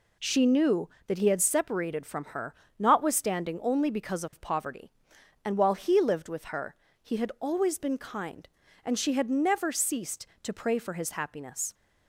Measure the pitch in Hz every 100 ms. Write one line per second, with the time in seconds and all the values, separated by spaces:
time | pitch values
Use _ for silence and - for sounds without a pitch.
0 | _ _ - 269 254 262 311 180 - _
1 | - 185 202 196 - 302 330 196 170 151
2 | - 160 151 143 120 - _ _ 214 269
3 | 302 - 214 180 170 165 240 269 294 214
4 | - 180 165 - - 156 143 127 - _
5 | _ - _ _ 208 202 196 190 - 381
6 | 285 165 160 165 - 143 - _ _ _
7 | - 220 226 - 277 349 381 311 285 262
8 | - 214 170 - - _ _ _ - 240
9 | 302 262 240 269 330 392 339 - - 269
10 | 185 - - _ - - 233 226 226 170
11 | 165 - 151 151 135 135 - - _ _